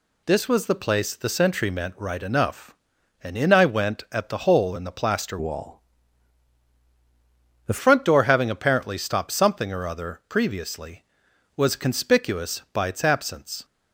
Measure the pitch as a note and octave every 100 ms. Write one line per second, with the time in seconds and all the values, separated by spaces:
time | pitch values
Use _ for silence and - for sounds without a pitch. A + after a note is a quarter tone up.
0 | _ _ - G3+ - A#3+ - G3 - G#2
1 | G#2 - A#2 - F#2+ - G#2 F2+ F2 -
2 | F#2+ F2+ F#2+ C3+ G#2+ - - _ _ _
3 | _ _ F2+ F#2+ D#3+ F#3+ F3 G#2+ G#2 A2
4 | - A2+ - G#2+ - E3+ F#2 F2 F2+ -
5 | A2+ G2+ - F#2 D#2 D2 - - _ _
6 | _ _ _ _ _ _ _ _ _ _
7 | _ _ _ _ _ _ - G3 C4 C4+
8 | F#3 D3 A2+ C3 A#2+ G#2+ C#3+ C3 - G2
9 | - G#2 - - G3+ G3+ G2 F#2 F2 E2+
10 | F2 E2 _ G#3 A3+ G2 D#2+ - D#2+ F2+
11 | _ _ _ _ _ - C#3 - C3+ -
12 | - B3 E3+ F#2 E2+ - _ A2 F#2 -
13 | D#3 C#3+ - - - - - _ _